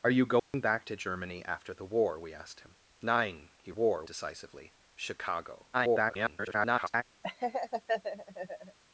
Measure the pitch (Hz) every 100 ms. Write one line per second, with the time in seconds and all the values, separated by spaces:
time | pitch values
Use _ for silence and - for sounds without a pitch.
0 | 120 127 120 123 - 139 110 113 - 104
1 | 98 90 90 90 90 87 - 92 95 113
2 | 104 80 82 78 - - - - _ _
3 | 110 120 110 82 73 _ - 92 113 85
4 | 82 85 78 69 - 69 71 _ _ -
5 | - - - 85 - - - 127 120 117
6 | 110 98 113 - 101 107 107 120 - 117
7 | - _ - - 240 254 - 226 - 226
8 | 208 202 202 190 185 175 190 - _